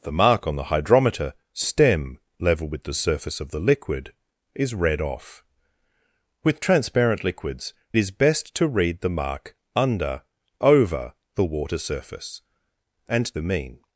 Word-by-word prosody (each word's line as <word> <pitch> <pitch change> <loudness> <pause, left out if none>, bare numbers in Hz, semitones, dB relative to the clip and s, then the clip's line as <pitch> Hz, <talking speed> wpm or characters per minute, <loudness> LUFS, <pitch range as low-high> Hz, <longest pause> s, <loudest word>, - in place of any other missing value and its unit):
The - - -8
mark 105 +8 +4
on 75 - -2
the 70 -1 -6
hydrometer 85 - +3 0.2
stem, 65 -4 +3 0.2
level 85 -2 +1
with 75 -2 -9
the - - -8
surface - - +1
of - - -10
the 75 - -6
liquid, 135 - 0 0.4
is 135 -3 -2
read 85 -7 0
off. - - -7 1.0
With 155 -2 +2
transparent 120 - +3
liquids 65 -2 -5 0.2
is 100 -4 +3
best 145 +9 +2
to 170 - +3
read 85 - 0
the 90 - -1
mark 70 -5 -6 0.2
under 110 - 0 0.4
over 130 - +4 0.2
the 100 - +2
water 75 -2 -4
surface - - -6 0.7
and 115 -4 -1
the 75 - -7
mean. 75 -8 -4
90 Hz, 140 wpm, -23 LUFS, 75-120 Hz, 1.0 s, mark